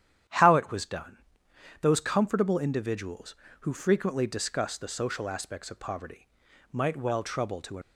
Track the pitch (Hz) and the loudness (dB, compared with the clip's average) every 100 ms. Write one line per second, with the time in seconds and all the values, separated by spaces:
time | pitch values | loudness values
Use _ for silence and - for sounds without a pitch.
0 | _ _ _ - 175 156 - 101 - 90 | _ _ _ 6 8 8 2 -8 -6 -8
1 | - - _ _ _ _ - - 151 151 | -10 -20 _ _ _ _ -20 0 2 2
2 | - 202 208 208 190 180 143 131 110 110 | 2 2 2 2 2 2 0 0 -2 -4
3 | 95 85 - - - - - 131 - 196 | -6 -10 -16 -20 -20 -8 -6 -2 4 4
4 | 196 135 120 107 - - 104 - - - | 2 -2 -2 -2 -4 -4 -4 -6 -10 -4
5 | 120 - 101 95 - 92 - - - 92 | -4 -4 -6 -6 -8 -12 -12 -12 -8 -8
6 | 85 - _ _ _ - _ 123 139 151 | -10 -16 _ _ _ -20 _ -2 -2 -2
7 | 123 117 - - 113 92 - 95 - | -2 -2 -2 -4 -4 -6 -10 -12 -12